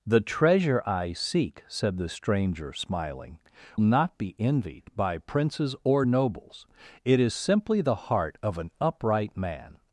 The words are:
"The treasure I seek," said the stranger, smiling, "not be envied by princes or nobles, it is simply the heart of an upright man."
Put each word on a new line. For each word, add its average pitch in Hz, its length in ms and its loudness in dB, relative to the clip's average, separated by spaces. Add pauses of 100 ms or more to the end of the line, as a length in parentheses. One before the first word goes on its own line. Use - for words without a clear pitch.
"The 110 160 4
treasure 156 640 2
I 90 280 -2
seek," - 540 -2
said 98 300 -2
the 90 120 -2
stranger, 90 640 -2
smiling, 80 680 -6 (400)
"not 123 380 4
be 95 220 -8
envied 113 440 -2 (120)
by 90 220 -2
princes 147 680 -2
or 135 220 2
nobles, 127 640 -2 (360)
it 127 160 4
is 120 140 2
simply 208 480 0
the 131 140 0
heart 87 480 -2
of 90 140 -2
an 82 120 -6 (100)
upright 110 560 -2
man." 82 420 -8 (160)